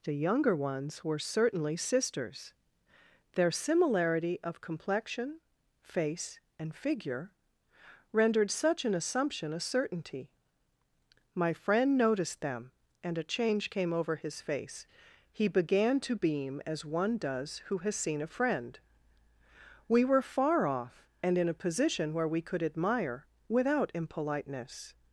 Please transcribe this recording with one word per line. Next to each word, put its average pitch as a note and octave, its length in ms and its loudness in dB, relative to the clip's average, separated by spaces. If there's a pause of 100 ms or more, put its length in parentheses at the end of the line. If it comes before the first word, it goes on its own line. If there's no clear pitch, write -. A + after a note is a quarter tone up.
The D#3 100 -4
younger G3 420 2
ones C#3 480 -4
were D#3 160 -2
certainly F3 580 0
sisters; - 760 -4 (800)
their F3 180 4
similarity F3 920 2
of E3+ 180 -8
complexion, A3+ 760 -4 (440)
face - 560 -4 (180)
and D#3+ 160 -6
figure F3+ 560 -4 (800)
rendered A3 380 4
such E4 340 0
an G#3+ 120 2
assumption E3+ 580 -2
a E3 60 -4
certainty. E3 720 -4 (1040)
My E3+ 180 2
friend B3+ 460 4
noticed A3 420 2
them, C3 300 -4 (320)
and E3+ 160 -2
a D#3+ 40 -4
change G#3+ 460 0
came F3+ 240 0
over E3 220 0
his D3+ 260 -8
face; - 460 -6 (440)
he G#3+ 160 0
began G3+ 520 4
to B3 160 -2
beam C#3+ 520 -2
as D#3 200 -6
one F#3 320 0
does C3+ 480 -4
who G3 140 -2
has G3+ 140 -4
seen D3+ 280 -2
a D#3+ 120 -8
friend. D3 460 -2 (1080)
We A#3+ 200 6
were C4+ 160 6
far C#4 440 2
off, B2 360 -4 (200)
and F3+ 160 2
in F3 120 2
a D#3+ 100 -6
position E3+ 540 0
where E3 140 0
we D#3+ 120 0
could E3 220 -4
admire, D#3+ 640 0 (220)
without B3+ 460 2
impoliteness. D3 1000 -4 (180)